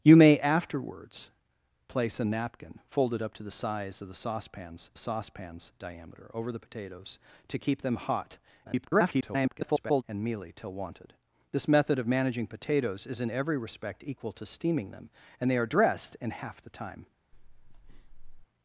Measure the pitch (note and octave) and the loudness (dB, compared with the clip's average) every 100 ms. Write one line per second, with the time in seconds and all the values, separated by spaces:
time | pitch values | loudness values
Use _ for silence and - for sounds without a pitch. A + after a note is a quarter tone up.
0 | D3+ E3 D#3 D3 C#3+ D#3+ - C#3 - F2+ | 12 12 12 8 4 0 0 -8 -8 -12
1 | - - - _ _ _ _ _ - C3 | -16 -16 -18 _ _ _ _ _ -6 -2
2 | A#2 - A2 A2+ A#2+ - E2 - _ - | -2 -2 -2 -2 -4 -10 -18 -18 _ 0
3 | B2+ A#2 A2 - G#2 - A2+ G#2+ G2 - | 2 0 -4 -8 -12 -6 -4 -4 -6 -10
4 | G2 F#2+ A#2+ A2 - - E2+ E2 - - | -14 -8 -6 -6 -8 -14 -14 -14 -16 -10
5 | - A2 G#2+ - F2 E2 - _ F#2 E2+ | -6 -6 -6 -12 -14 -14 -18 _ -12 -12
6 | E2 - - A#2 A#2 A2+ - A#2 G2 F2+ | -16 -18 -10 -8 -6 -8 -12 -12 -12 -12
7 | G2 - - - - C3 - C3+ C3 A2+ | -14 -18 -20 -20 -8 -4 -2 0 0 -2
8 | - A2+ - - _ _ - B2 - F#3 | -2 -4 -4 -18 _ _ -6 -6 2 2
9 | F3+ C3+ - G#2+ C3 - - D3 A2+ C#3 | 4 0 -2 -2 -2 -4 -2 -2 2 0
10 | B2 G2+ A2+ A2 F2 - G#2 F#2+ F#2 D#2+ | 0 -4 -4 -4 -8 -12 -10 -8 -8 -10
11 | - _ _ _ _ C#3 - D3 C#3+ C3 | -20 _ _ _ _ -2 6 4 6 0
12 | A#2 C3 C3 A#2+ G#2 G#2+ - D3 A#2+ F#2+ | 2 2 0 -2 -6 -8 0 0 0 -4
13 | A#2+ A#2 A#2 A#2+ C#3+ D3 A2 - G#2+ F#2 | -8 -4 -4 -2 -2 -2 -4 -8 -10 -8
14 | C#3+ B2+ A2+ - G#2+ - E3 D#3 G2 F#2+ | -10 -8 -10 -10 -12 -4 0 0 -4 -12
15 | F#2+ _ - - B2+ B2+ A2+ D#3 G#3+ F#2+ | -18 _ -20 -2 0 2 2 4 4 2
16 | - - A2+ - A#2+ - - - G2+ F2 | -10 -8 -8 -8 -12 -14 -20 -14 -14 -14
17 | - _ _ - - - - - - - | -20 _ _ -20 -20 -20 -20 -20 -20 -20
18 | - - - - - _ | -18 -14 -14 -14 -18 _